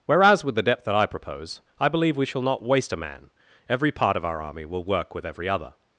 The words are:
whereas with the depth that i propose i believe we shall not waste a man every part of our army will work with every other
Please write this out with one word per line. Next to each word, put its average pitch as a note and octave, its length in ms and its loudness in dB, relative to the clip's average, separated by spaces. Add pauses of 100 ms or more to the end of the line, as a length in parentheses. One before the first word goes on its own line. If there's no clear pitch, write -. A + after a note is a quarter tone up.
whereas F#3 380 6
with C3+ 120 -4
the G#2+ 80 2
depth A#2+ 220 0
that G#2 100 0
i G#2 100 6
propose D#2+ 560 -10 (180)
i C#3+ 100 2
believe D#3+ 280 0
we C#3 80 2
shall C3 160 -6
not B2+ 220 -2
waste B2+ 300 0
a - 40 -2
man C#2+ 340 -12 (380)
every C3 240 0
part G2+ 240 2
of E2+ 80 -2
our E2 180 -4
army D#2 240 -12
will F2 180 -6
work F2+ 300 -2
with E2 120 -8
every E2+ 220 -8
other E2 260 -4 (240)